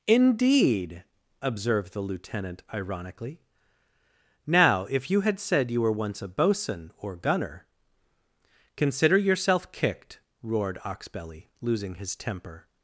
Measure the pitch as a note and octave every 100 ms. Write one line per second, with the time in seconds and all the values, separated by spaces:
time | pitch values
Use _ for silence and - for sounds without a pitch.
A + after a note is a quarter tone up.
0 | - A#3+ B3+ A3+ B3+ C#4 E3+ G#2 F2 F2
1 | _ _ _ _ C3+ A2 A2 G#2+ F#2+ G#2
2 | G2 F#2 - G#2 F#2+ F2+ _ G#2+ F#2 F2+
3 | F2+ - A#2+ E3 _ _ _ _ _ _
4 | _ _ _ _ - E3+ D#3 F#2+ G2 C3+
5 | C3 G3 G3+ G3 - D#3+ B2 A#2 A2+ G#2+
6 | G#2+ G2+ F#2+ F#2 F3 G3+ - F#2 E2 _
7 | G#2 F2 C3 F3+ F2+ D#2 _ _ _ _
8 | _ _ _ _ _ _ _ - C#3+ C3
9 | D#3+ F#3+ G3 F#3 - F#3 - - B2 -
10 | _ - _ _ A2+ A2 G2+ F2+ G#2 F#2+
11 | - F#2+ E2 D#2 - _ A#2 A2+ G2 F2+
12 | F#2+ - - F#2+ E2+ E2 _ _